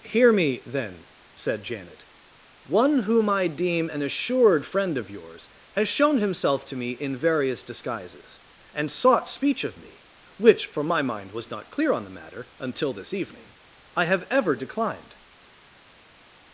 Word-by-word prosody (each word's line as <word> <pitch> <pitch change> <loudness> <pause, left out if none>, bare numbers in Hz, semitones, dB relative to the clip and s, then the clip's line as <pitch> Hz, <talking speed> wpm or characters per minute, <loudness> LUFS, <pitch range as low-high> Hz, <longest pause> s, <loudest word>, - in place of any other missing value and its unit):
"Hear 235 +1 +5
me, 150 - +1
then," 105 -12 -7 0.3
said - - -3
Janet. - - -10 0.6
"One 245 - +3
whom 220 0 +2
I 195 -2 +2
deem 170 0 -2
an 145 -2 -6
assured 200 - +3
friend 190 -6 -2
of 110 -6 -6
yours 80 -5 -13 0.3
has 210 +3 +1
shown 290 +7 +5
himself 185 - +1
to 135 - -7
me 125 -1 -5
in 135 +2 -6
various 135 -3 0
disguises, - - -7 0.3
and 150 -1 -3
sought 250 +12 +4
speech 280 0 +1
of - - -7
me, - - -22 0.3
which 425 -1 +6
for 150 - -5
my 165 +2 +1
mind 105 -8 -6
was 115 +2 -6
not 105 -3 -11
clear 295 -1 +1
on - - -4
the 95 - -16
matter 95 - -15
until - - -2
this - - -4
evening - - -8 0.4
I 175 +1 +2
have 185 +1 0
ever 270 +2 +2
declined. - - -6
165 Hz, 160 wpm, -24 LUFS, 130-220 Hz, 0.6 s, which